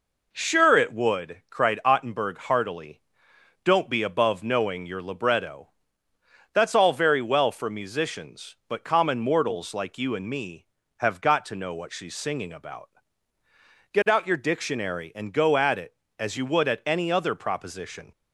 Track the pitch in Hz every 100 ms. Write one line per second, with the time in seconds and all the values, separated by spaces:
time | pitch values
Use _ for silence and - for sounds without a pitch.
0 | _ _ _ - - 330 330 196 120 107
1 | 117 98 82 85 _ - 120 107 127 135
2 | 123 110 101 90 - 127 101 85 76 76
3 | _ _ _ _ _ _ 175 190 170 120
4 | 107 90 113 98 113 123 104 90 87 92
5 | 92 90 120 117 87 71 - _ _ _
6 | _ _ _ _ _ 196 220 226 185 135
7 | 165 143 117 139 131 - 117 104 95 127
8 | 160 - 76 - - - _ 113 - 165
9 | 160 123 117 160 123 90 - 104 95 -
10 | 131 104 98 139 101 82 _ _ _ _
11 | 117 92 147 147 - 98 92 82 82 -
12 | 90 - 147 147 90 82 76 62 - _
13 | _ _ _ _ _ _ _ _ _ 196
14 | 208 214 185 170 147 160 - 127 98 87
15 | 82 107 104 117 156 143 139 110 82 _
16 | _ - 110 117 131 165 147 117 151 165
17 | 170 180 160 107 - 92 90 87 85 -
18 | - _ _